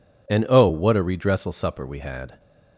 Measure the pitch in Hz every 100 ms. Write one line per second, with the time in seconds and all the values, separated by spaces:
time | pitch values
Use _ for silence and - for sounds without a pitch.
0 | _ _ - 104 110 131 101 78 98 110
1 | 87 92 98 95 92 - 87 78 65 71
2 | 71 64 64 - _ _ _